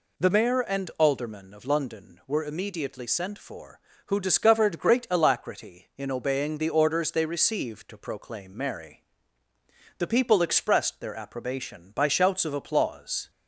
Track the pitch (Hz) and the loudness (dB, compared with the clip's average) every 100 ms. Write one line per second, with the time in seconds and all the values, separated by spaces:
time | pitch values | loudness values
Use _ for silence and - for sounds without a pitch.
0 | _ _ 180 202 240 254 240 196 185 - | _ _ 2 2 2 0 -2 -4 -4 2
1 | 156 131 117 104 95 104 123 147 131 107 | 4 4 -4 -8 -14 -12 -2 0 0 -8
2 | 95 92 - 151 147 156 202 175 139 - | -16 -20 -4 -4 -2 -4 -6 -4 -8 -8
3 | 123 - 190 208 - 95 67 - _ _ | -6 -4 -4 -8 -12 -14 -14 -20 _ _
4 | _ 202 185 - 220 226 214 180 180 247 | _ -2 0 4 6 6 4 2 2 2
5 | - 180 151 123 - 104 104 87 _ - | 2 4 4 2 -4 -12 -14 -18 _ -10
6 | 139 131 139 135 147 151 156 156 156 160 | -6 -2 -2 0 -2 -2 0 4 4 2
7 | 156 165 160 170 - 214 127 104 - 107 | 0 0 -2 0 -2 0 -4 -8 -14 -12
8 | - 107 - 110 95 101 139 92 80 76 | -8 -8 -8 -12 -10 -6 -6 -6 -12 -20
9 | _ _ _ _ _ _ _ _ - _ | _ _ _ _ _ _ _ _ -20 _
10 | 175 240 247 202 170 - - 185 - _ | 0 0 4 4 4 0 2 2 2 _
11 | 113 101 107 120 120 135 - 95 90 113 | -8 -8 -8 -8 -6 -6 -8 -16 -10 -2
12 | 147 - 185 185 156 143 - 151 117 73 | -2 2 2 0 -4 -4 -2 0 0 -4
13 | - - - _ | -10 -10 -10 _